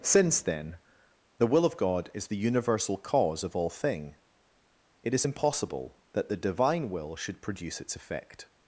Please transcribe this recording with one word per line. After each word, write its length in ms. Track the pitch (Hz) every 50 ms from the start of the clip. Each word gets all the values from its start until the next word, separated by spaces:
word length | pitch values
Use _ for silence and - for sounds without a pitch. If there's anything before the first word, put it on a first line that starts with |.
Since, 400 | - - - 196 185 165 - -
then, 360 | - 92 80 78 76 80 87 - _ _ _ _ _ _ _ _ _ _ _
the 100 | _ 117
will 180 | 113 131 165 170
of 120 | 160 -
God 320 | - 104 92 92 90 87 - -
is 140 | 107 98
the 100 | - 107
universal 600 | 98 104 117 123 127 113 120 113 107 - - 98
cause 460 | 95 - - - 139 107 80 80 80 -
of 120 | 87 -
all 140 | 92 85 82
thing, 480 | - - - 147 107 78 73 73 73 _ _ _ _ _ _ _ _ _ _ _ _ _ _ _ _ _ -
it 100 | 117 131
is 120 | 127 -
impossible 720 | 143 139 - - 147 143 - - - 73 67 64 - - _ _ _ -
that 160 | 104 - -
the 80 | 101
divine 520 | 90 - 101 90 117 127 139 165 170 151 107
will 260 | 92 85 76 78 80
should 260 | - - - 95 -
produce 380 | - - 101 - 87 80 - -
its 160 | - - -
effect. 540 | - - - 85 65 - _ - - - _ _ _ _